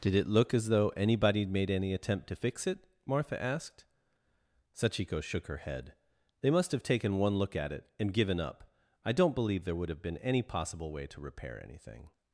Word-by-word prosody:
"Did 95 -2 +2
it 100 -2 +4
look 110 +5 +5
as 115 -3 +3
though 105 -2 +5
anybody'd 105 -1 +3
made 95 0 0
any 95 0 0
attempt 95 0 -2
to - - -6
fix 120 +7 -3
it?" 185 0 -3 0.2
Martha 140 +2 -1
asked. 140 +5 -4 0.9
Sachiko - - -1
shook - - -5
her - - -6
head. 65 -1 -9 0.5
"They 135 - +4
must 180 +4 +4
have 140 -5 -1
taken 110 -7 +1
one 100 0 +3
look 100 0 -1
at 75 0 -2
it 75 - -10
and 100 -3 -1
given 100 -6 +2
up. 75 -6 -7 0.3
I 115 - +1
don't 160 +1 +5
believe 100 -7 0
there 85 -2 -2
would 85 0 -4
have 80 -3 -7
been 85 0 -5
any 130 -1 +1
possible 80 -5 -5
way 70 -2 -7
to - - -16
repair - - -11
anything." - - -17
100 Hz, 205 wpm, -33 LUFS, 95-125 Hz, 0.9 s, look